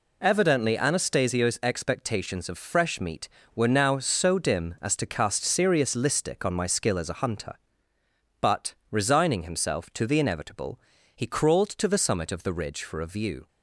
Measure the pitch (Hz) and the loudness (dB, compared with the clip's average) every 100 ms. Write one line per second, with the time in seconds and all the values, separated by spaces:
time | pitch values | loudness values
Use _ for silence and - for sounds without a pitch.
0 | _ _ 190 208 180 131 110 113 131 175 | _ _ 2 4 4 4 2 2 2 2
1 | - 147 127 123 120 - 123 - - 123 | 2 2 2 2 2 2 -2 -2 -4 -4
2 | - 107 - 95 87 87 - 170 170 - | -2 -4 -2 -6 -6 -12 0 0 0 -2
3 | 90 80 - - _ - 117 135 139 135 | -6 -6 -14 -18 _ 0 4 4 4 2
4 | - - 185 185 139 95 85 85 92 - | 0 2 2 2 0 0 -2 -6 -4 -4
5 | - - 107 - - - 185 170 127 120 | -4 -2 0 0 -2 0 2 2 2 0
6 | 139 - - - 95 90 90 - 113 92 | 0 0 -4 -4 -2 -2 -2 0 0 0
7 | 82 85 127 107 - - _ _ _ _ | -4 -4 -4 -4 -10 -16 _ _ _ _
8 | _ _ _ _ 113 101 - _ _ 107 | _ _ _ _ 0 0 -4 _ _ -2
9 | 101 143 175 104 82 82 - 78 - - | 2 4 4 0 -4 -4 -2 -4 -6 -4
10 | 113 151 139 82 - - 65 - _ _ | 0 2 2 -2 -8 -10 -10 -10 _ _
11 | _ - 113 - 151 170 208 - 202 196 | _ -10 -6 0 4 4 2 -2 -2 0
12 | - 95 80 90 98 85 73 - - 80 | 0 -2 -2 -4 -4 -4 -6 -8 -8 -8
13 | 82 104 107 67 - _ | -6 -4 -6 -6 -12 _